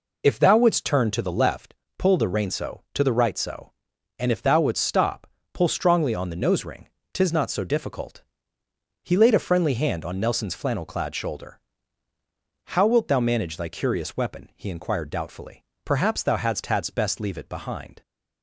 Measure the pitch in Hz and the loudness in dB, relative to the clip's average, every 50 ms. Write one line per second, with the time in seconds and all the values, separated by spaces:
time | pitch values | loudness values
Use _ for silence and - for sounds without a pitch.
0 | _ _ _ _ - 143 117 - 147 170 214 233 240 233 - - _ - 147 139 | _ _ _ _ 2 2 4 6 6 6 6 6 6 4 2 2 _ 0 2 2
1 | 120 110 - - 98 90 85 101 131 104 65 - - _ - _ _ _ _ - | 2 2 0 -2 -4 -2 0 0 0 0 0 -4 -14 _ -20 _ _ _ _ 0
2 | - 190 196 156 120 92 90 107 104 92 - - 80 65 - - _ _ _ - | 2 2 4 4 2 0 0 -2 -2 -2 -4 -6 -6 -8 -8 -12 _ _ _ 0
3 | 143 139 117 117 120 110 - - - - - - - _ _ _ _ _ _ _ | 0 2 4 2 2 2 0 -4 -8 -8 -8 -12 -14 _ _ _ _ _ _ _
4 | _ _ _ - 123 123 117 - - 135 147 165 160 127 107 - - - - 196 | _ _ _ -4 -2 -2 -2 0 2 2 2 4 2 2 0 -2 -4 0 0 0
5 | 156 87 - - - _ _ _ _ _ _ - 180 165 - - - 185 170 175 | 0 0 -2 -8 -18 _ _ _ _ _ _ 0 0 0 0 2 4 4 4 4
6 | 160 131 110 90 92 90 85 85 110 160 196 - - 85 62 55 - _ _ _ | 2 0 0 0 -2 -4 -4 -2 0 0 0 0 -2 -8 -12 -14 -18 _ _ _
7 | _ _ _ - 185 170 156 160 127 - - - 95 87 147 156 - 104 - - | _ _ _ 0 0 2 2 -2 -2 -2 -2 -6 -2 -2 -2 -4 -4 -6 -8 -8
8 | 67 58 _ - _ _ _ _ _ _ _ _ _ _ _ _ _ _ _ _ | -10 -10 _ -20 _ _ _ _ _ _ _ _ _ _ _ _ _ _ _ _
9 | _ - 175 196 214 247 226 175 - - 180 180 175 151 127 113 151 139 92 82 | _ 0 4 6 6 6 6 4 2 2 2 2 2 2 0 0 0 0 -2 -2
10 | 73 85 95 95 104 117 117 - 110 92 - - - 131 117 95 82 - - 92 | -4 -4 -4 0 0 0 0 -2 -4 -6 -6 -4 -4 -4 -4 -4 -6 -6 -4 -4
11 | 80 73 - - - 87 76 - - - - _ _ _ _ _ _ _ _ _ | -4 -4 -6 -6 -6 -6 -6 -6 -10 -16 -18 _ _ _ _ _ _ _ _ _
12 | _ _ _ _ _ _ _ _ _ _ _ _ _ - - 180 196 220 233 233 | _ _ _ _ _ _ _ _ _ _ _ _ _ -4 2 2 4 4 4 2
13 | - - 143 127 120 120 120 113 95 80 80 - 85 85 - - - 131 110 87 | 2 2 2 2 2 2 2 0 -2 -4 -6 -8 -8 -8 -6 -2 -2 0 0 -2
14 | 78 - - - 123 113 - 67 57 - _ _ - 101 87 82 - - 107 87 | -4 -6 -4 -4 -6 -4 -6 -12 -16 -18 _ _ -8 -6 -6 -6 -4 -4 -4 -4
15 | 78 71 - 87 82 - - - 69 - - _ _ _ _ _ _ - 139 131 | -4 -4 -4 -6 -6 -6 -10 -14 -14 -14 -16 _ _ _ _ _ _ -2 -2 0
16 | 165 214 220 - - 143 117 95 85 113 110 - - - 113 101 92 - _ 120 | 0 -2 -2 -2 -2 0 0 0 0 -2 -2 -4 -2 -2 -2 -2 -2 -4 _ -2
17 | 110 98 - - 107 101 87 85 71 _ - 82 - 127 113 80 - - - - | -2 -2 -4 -4 -4 -6 -6 -6 -10 _ -12 -10 -8 -8 -8 -8 -10 -14 -18 -20
18 | _ _ _ _ _ _ _ _ | _ _ _ _ _ _ _ _